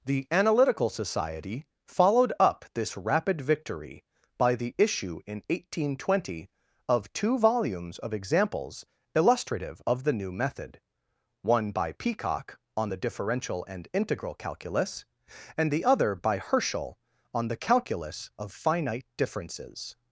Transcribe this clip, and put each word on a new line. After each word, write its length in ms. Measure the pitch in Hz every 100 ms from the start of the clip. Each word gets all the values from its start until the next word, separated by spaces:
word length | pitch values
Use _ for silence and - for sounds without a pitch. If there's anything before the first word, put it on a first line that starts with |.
The 240 | 135 139 131
Analytical 580 | 175 214 226 269 - 113
Society 760 | - 101 - 80 80 82 120 - _
followed 480 | _ - 185 240 247 -
up 260 | 190 - -
this 240 | - 107 -
rapid 420 | 92 151 202 165
victory 640 | 131 151 - 82 73 80 _ _ _
by 200 | - 123
the 180 | 120 120 -
issue 420 | 214 - 92 85 -
in 160 | 104 -
eighteen 480 | 180 _ - 147
twenty 540 | 135 - 190 180 82 95 _ _ _ -
of 240 | 120 -
two 240 | - 214 254
volumes 640 | 220 240 160 92 87 -
of 120 | 117
examples 720 | 104 95 165 214 82 67 - - _ _
illustrative 640 | 156 185 247 - 98 78 76 -
of 180 | 127
the 100 | 139
new 180 | 117 95
method; 480 | 92 135 - 67 - _ _ _ _ _ _
one 300 | 101 117 107
by 200 | 98 82
Peacock 720 | - 233 220 90 78 - - _ -
on 140 | 110
the 120 | 95
differential 600 | 117 - 104 127 - 90 -
and 220 | 92 82
integral 440 | 190 214 117 92 76
calculus, 680 | 90 - 87 101 196 - - _ _ - - -
and 160 | 156
the 120 | 147
other 300 | 226 254 117
by 240 | 92 113 101
Herschel 580 | - 262 - 95 67 - _ _ _
on 140 | 117 117
the 80 | 113
calculus 720 | - 247 - 95 76 - - -
of 140 | 101
finite 540 | - 156 170 139 117 - -
differences. 800 | 135 104 85 - 64 - - - _